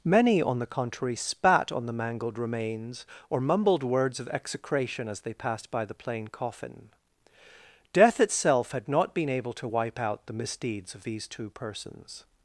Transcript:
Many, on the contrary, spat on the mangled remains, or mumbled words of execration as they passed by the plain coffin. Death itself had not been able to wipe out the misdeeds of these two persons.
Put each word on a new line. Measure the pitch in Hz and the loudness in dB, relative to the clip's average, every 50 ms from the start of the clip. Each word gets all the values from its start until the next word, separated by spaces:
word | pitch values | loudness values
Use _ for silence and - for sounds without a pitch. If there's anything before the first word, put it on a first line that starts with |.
| _ | _
Many, | 165 185 220 240 247 220 170 | 6 6 6 8 6 6 4
on | 147 - 127 | 4 2 0
the | 120 120 | -2 -4
contrary, | - - 139 127 120 - - 135 123 120 | -4 -2 -4 -4 -4 -4 -4 -4 -4 -4
spat | - - - - _ - 208 185 - - - | -4 -6 -8 -6 _ 6 6 6 6 4 0
on | - 123 117 | -4 -4 -4
the | 117 117 | -4 -4
mangled | 117 117 117 117 113 117 117 107 113 | -4 -4 -4 -4 -4 -4 -4 -4 -4
remains, | 120 113 117 117 110 110 113 110 113 120 123 - - - - - - _ | -4 -2 -2 -2 -2 -4 -4 -6 -8 -10 -12 -14 -16 -18 -20 -20 -6 _
or | 156 127 | -2 0
mumbled | 131 139 170 202 214 202 185 156 135 | 2 2 2 4 6 4 4 4 2
words | 123 127 131 131 131 123 - | 2 2 2 2 2 -2 -6
of | 120 123 | -8 -6
execration | - 135 - - - - - - 151 139 131 117 - - 120 | -6 -6 -6 -8 -10 -10 -4 -2 0 0 0 -2 -4 -6 -6
as | 110 104 - | -6 -6 -6
they | _ 117 110 | _ -10 -10
passed | - - 123 113 110 - _ | -4 -4 -4 -4 -4 -6 _
by | - 117 110 | -4 -4 -4
the | 104 117 | -4 -8
plain | - - 127 120 113 107 | -10 -8 -6 -6 -6 -8
coffin. | 110 - - 127 117 113 - - - - - - 107 _ _ _ _ _ _ _ _ _ _ - - - - - - - _ _ _ - | -10 -8 -6 -6 -6 -6 -8 -12 -12 -12 -16 -20 -20 _ _ _ _ _ _ _ _ _ _ -20 -20 -20 -20 -20 -20 -20 _ _ _ 8
Death | 175 208 233 - - | 8 8 8 8 4
itself | 240 202 - - - 165 135 123 117 - | 2 2 2 2 4 4 4 4 2 -2
had | - 127 107 | -6 -8 -4
not | - 139 156 185 - _ | 0 2 2 2 2 _
been | 185 160 139 | -4 -2 -2
able | 131 131 113 120 117 | -2 -2 -4 -6 -8
to | - - | -8 -8
wipe | 117 107 117 113 117 - - | -2 -2 0 -2 -2 -4 -4
out | 117 107 104 - _ | -4 -4 -4 -6 _
the | - | -10
misdeeds | 110 113 117 - - - - 123 107 101 92 - - | -8 -6 -6 -8 -8 -6 -6 -4 -4 -6 -8 -12 -18
of | 104 - | -10 -8
these | 120 110 107 - | -8 -8 -8 -10
two | - - - 113 104 | -12 -10 -10 -10 -12
persons. | _ - 127 107 101 - - - - - - - - - - _ _ _ | _ -10 -10 -10 -10 -10 -12 -14 -16 -16 -18 -18 -20 -20 -20 _ _ _